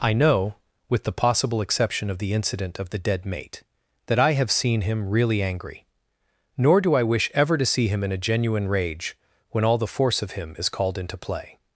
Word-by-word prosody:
I 110 - +3
know, 110 -6 +3 0.3
with - - 0
the - - -2
possible 120 -1 +1
exception 105 0 0
of 95 - -4
the 100 +1 -4
incident 95 -4 -3
of 95 -2 -6
the 105 - -5
dead 95 -1 -2
mate, 95 -3 -8 0.5
that 115 - +1
I 140 +5 +5
have 135 -6 +1
seen 115 -3 +2
him 105 0 -3
really 110 0 +2
angry; 95 -2 -6 0.7
nor 155 +10 +6
do 180 -6 +3
I 125 - +4
wish 115 -1 +1
ever 150 +3 +3
to 135 - +1
see 120 -1 +3
him 100 0 -2
in 100 - -2
a 95 - -2
genuine 110 +1 0
rage, 85 -4 -3 0.4
when 110 - 0
all 115 +1 +4
the 115 -2 -2
force 130 +3 +1
of 105 -3 -6
him 85 -6 -9
is 85 +3 +1
called 95 0 -3
into 90 -1 -7
play. - - -9
110 Hz, 215 wpm, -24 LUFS, 95-120 Hz, 0.7 s, nor